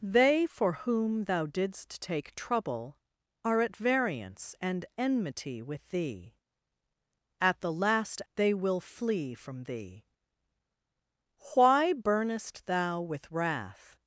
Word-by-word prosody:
They 260 +11 +6
for 185 - 0
whom 220 +1 0
thou 180 -5 0
didst 190 +5 -4
take 155 -6 -5
trouble 145 - -3 0.5
are 225 0 +4
at 235 - 0
variance 215 - 0
and 185 -1 -3
enmity 195 - -2
with 145 +8 -10
thee. 120 - -5 1.1
At 185 -1 +4
the 175 - -2
last 210 +5 +1
they 205 -1 +4
will 190 -2 0
flee 185 - -3
from 130 +1 -12
thee; 110 -6 -10 1.5
why 270 +6 +8
burnest 225 - -1
thou 175 -2 0
with 160 -4 -7
wrath 160 - -4
185 Hz, 115 wpm, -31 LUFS, 145-225 Hz, 1.5 s, why